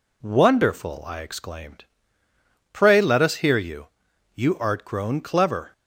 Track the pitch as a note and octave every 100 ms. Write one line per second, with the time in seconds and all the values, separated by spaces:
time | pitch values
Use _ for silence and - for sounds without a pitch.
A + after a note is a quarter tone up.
0 | _ _ G#2+ A2 G#3 C4 A#2+ - F2 D2
1 | D#2 E2 D#2+ - - E2 D2+ D2 _ _
2 | _ _ _ _ _ _ _ - G#3 G#3
3 | F3+ B2 D#3 - D#3 A#2+ E2+ D2 C#2+ _
4 | _ _ _ - C3 - A2 G#2 - G2+
5 | G#2 C#3+ - E3+ F#3+ G2 D#2+ _